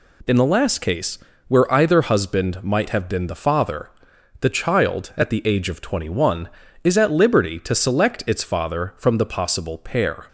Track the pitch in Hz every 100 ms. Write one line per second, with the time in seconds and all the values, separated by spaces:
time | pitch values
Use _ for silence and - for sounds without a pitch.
0 | _ _ - 123 131 202 277 - - 85
1 | - - - _ _ 127 127 131 160 170
2 | - 107 98 98 92 90 101 104 - 107
3 | 90 95 87 82 143 151 120 76 - _
4 | _ _ _ - 131 - - 190 101 90
5 | - - - 110 107 101 92 82 - 92
6 | 78 98 147 85 85 - - - 175 185
7 | 214 151 226 226 82 - - 120 135 127
8 | 226 - - 107 - 90 82 85 90 -
9 | 127 113 110 - 87 - 82 82 - 123
10 | 92 - -